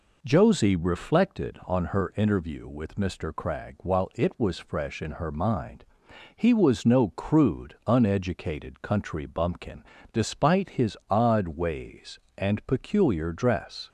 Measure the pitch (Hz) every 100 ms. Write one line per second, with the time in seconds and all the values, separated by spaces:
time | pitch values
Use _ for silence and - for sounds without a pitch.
0 | _ _ 123 156 226 180 104 92 87 85
1 | - 160 190 - 64 - - 90 87 101
2 | 92 - 107 101 82 67 62 73 78 -
3 | 98 - 80 - 87 71 58 - 87 92
4 | 95 - 156 - 117 - - 82 71 -
5 | 85 - 82 73 101 98 60 - - _
6 | _ - - _ 226 233 160 113 117 127
7 | 104 - - 156 131 65 62 - - 123
8 | 110 98 92 85 87 76 - - - 104
9 | - 82 71 - 85 85 - - - -
10 | - 113 107 - 143 185 190 - 110 -
11 | _ 104 120 110 87 78 85 71 58 -
12 | - - _ - 98 104 - 131 - 208
13 | 170 85 82 82 120 101 - - -